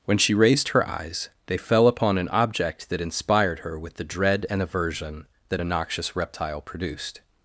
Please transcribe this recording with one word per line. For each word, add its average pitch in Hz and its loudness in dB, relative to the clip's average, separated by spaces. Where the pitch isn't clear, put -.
When 104 2
she - 2
raised 110 6
her - 2
eyes, - -8
they 90 -4
fell 117 4
upon 107 4
an 87 -2
object 107 -2
that 85 -4
inspired 87 0
her 80 -8
with 80 -12
the 87 -6
dread 98 0
and 98 -2
aversion 82 -4
that 90 -2
a 87 -4
noxious 85 -4
reptile 78 -4
produced. - -8